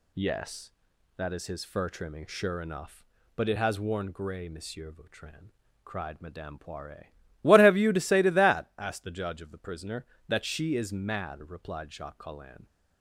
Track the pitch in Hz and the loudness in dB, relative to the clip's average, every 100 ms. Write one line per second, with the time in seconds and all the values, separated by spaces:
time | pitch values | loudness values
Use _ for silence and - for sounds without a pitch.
0 | _ - 95 52 - - - _ _ _ | _ -2 -2 -2 -6 -14 -18 _ _ _
1 | _ - 92 87 - 90 - 104 90 - | _ -6 -6 -4 -6 -8 -4 -4 -4 -6
2 | 82 76 80 - 95 87 82 73 80 - | -10 -10 -10 -4 -4 -4 -6 -8 -12 -18
3 | _ _ _ - 110 104 113 101 107 107 | _ _ _ -4 0 2 0 0 -2 -2
4 | 95 90 98 92 87 80 - - 78 78 | -4 -6 -6 -6 -8 -10 -12 -12 -12 -14
5 | 73 - 78 76 90 _ _ _ - 95 | -20 -18 -18 -18 -20 _ _ _ -10 -8
6 | 78 73 82 80 76 73 - 76 73 76 | -8 -10 -12 -12 -12 -12 -12 -12 -12 -16
7 | - _ _ _ 147 208 208 190 220 185 | -20 _ _ _ 10 12 12 8 4 2
8 | - 190 185 175 196 87 - - 101 - | 4 4 6 6 6 4 -4 -8 -8 -8
9 | 95 85 87 80 78 80 - 85 98 120 | -10 -6 -6 -6 -12 -14 -10 -8 -6 -8
10 | - - - 110 - - 160 131 104 98 | -10 -20 -2 -2 0 -4 0 0 -2 -4
11 | 98 107 85 71 78 87 - 82 78 - | -2 -4 -6 -10 -12 -12 -8 -8 -8 -10
12 | 76 - 82 73 67 58 57 _ _ _ | -12 -12 -14 -14 -16 -20 -20 _ _ _